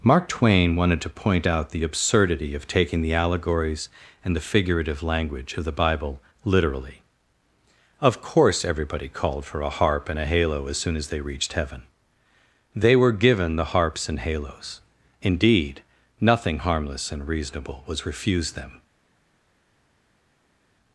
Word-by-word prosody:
Mark 180 0 +6
Twain 95 - +4
wanted 90 -2 +2
to - - -6
point 95 -3 0
out 80 -3 0
the 80 -2 -4
absurdity 80 -2 +2
of 75 0 -8
taking 90 -3 +1
the 80 0 -1
allegories 85 -2 -1 0.3
and 90 - -1
the 80 -2 -4
figurative 85 -7 0
language 80 -4 -4
of 85 - -5
the 80 - -4
Bible 80 -3 -1 0.2
literally. 70 -8 0 1.0
Of - - +3
course - - +4
everybody 75 0 -4
called 70 +1 -4
for 75 - -8
a 75 - -3
harp 75 -1 0
and 75 - -4
a 80 - -3
halo 75 -3 0
as 70 - -3
soon 85 -3 -2
as 75 -2 -5
they 75 - -5
reached 70 -2 -4
heaven. - - -5 0.9
They 115 +4 +6
were 125 -1 +6
given 100 -7 +3
the 80 - -2
harps - - +1
and - - -5
halos 75 -4 -7 0.4
indeed 90 -6 +3 0.4
nothing 115 -8 +3
harmless 75 -7 -3
and 70 -2 -9
reasonable 80 -2 -7
was - - -6
refused 85 -5 -2
them. - - -13
80 Hz, 145 wpm, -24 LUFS, 75-90 Hz, 1.0 s, Mark